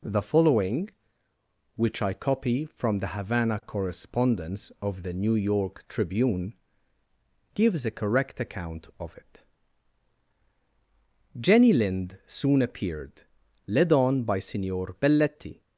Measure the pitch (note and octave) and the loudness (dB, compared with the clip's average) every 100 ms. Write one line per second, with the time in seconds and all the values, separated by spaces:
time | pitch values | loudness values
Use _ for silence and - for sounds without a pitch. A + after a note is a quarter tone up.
0 | A#2 G2+ - D#3 E3 A#2 F#2+ B2+ G3+ _ | -2 -4 2 4 4 4 0 -4 -6 _
1 | _ _ _ _ _ _ _ - A2+ - | _ _ _ _ _ _ _ -2 -2 0
2 | G2 F#2+ - C3+ B2+ B2 D#3 - A#2 G2+ | -2 -2 -2 0 0 -2 -4 -4 -2 -2
3 | G2+ G2+ G2 A#2+ A#2 G#2+ - G#2 F#2+ F2 | -2 -6 -2 0 0 -2 -4 -4 -4 -6
4 | - B2+ B2+ G#2 E2 G2 - - G#2 F#2 | -6 0 2 0 -4 -8 -10 -6 -6 -4
5 | F2 F2+ G#2+ A2 G2+ G#2 F#2+ - _ - | -6 -2 0 0 0 0 -2 -8 _ -4
6 | F2 G2 B2+ F2+ F2+ - _ _ _ _ | -2 0 0 0 -6 -10 _ _ _ _
7 | _ _ _ _ _ - A3+ F3 A#2 - | _ _ _ _ _ 0 2 2 -4 -2
8 | G#2 B2 C3 - A#2+ G2 E2+ E2 - _ | 0 0 -2 -8 -8 -6 -8 -10 -14 _
9 | E2+ - _ - _ _ _ _ _ _ | -12 -12 _ -20 _ _ _ _ _ _
10 | _ _ _ _ _ _ _ _ _ _ | _ _ _ _ _ _ _ _ _ _
11 | _ _ _ B2 A#2+ A3+ B3 D3+ G2+ F#2 | _ _ _ -2 4 6 8 6 2 0
12 | F2+ G2+ - - C#3 C#3 B2 - F#2+ D#2 | -4 -10 -12 -4 2 2 2 -2 -6 -4
13 | C#2+ - _ _ _ _ - A2+ E3+ D3 | -10 -18 _ _ _ _ -4 0 4 4
14 | B2+ C3+ A2 F#2+ - G#2 F#2+ F#2 F#2 - | 4 0 0 -2 -2 -4 -4 -4 -6 -2
15 | C#3+ D3+ D3 _ - - _ | 2 4 2 _ -16 -16 _